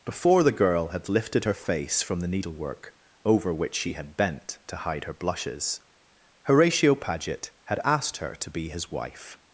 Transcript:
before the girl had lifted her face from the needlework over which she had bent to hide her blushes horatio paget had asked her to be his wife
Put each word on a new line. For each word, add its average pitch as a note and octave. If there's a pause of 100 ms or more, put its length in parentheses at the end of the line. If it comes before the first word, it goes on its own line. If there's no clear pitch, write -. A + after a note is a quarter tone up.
before F3
the D3
girl F2
had E2+
lifted A2
her G#2
face -
from F2+
the F2
needlework E2 (300)
over G#2+
which D#2+
she -
had D2
bent E2+
to -
hide D#2
her D#2
blushes - (640)
horatio D3
paget - (140)
had -
asked C#3+
her C#2+
to -
be D#2+
his D2+
wife - (140)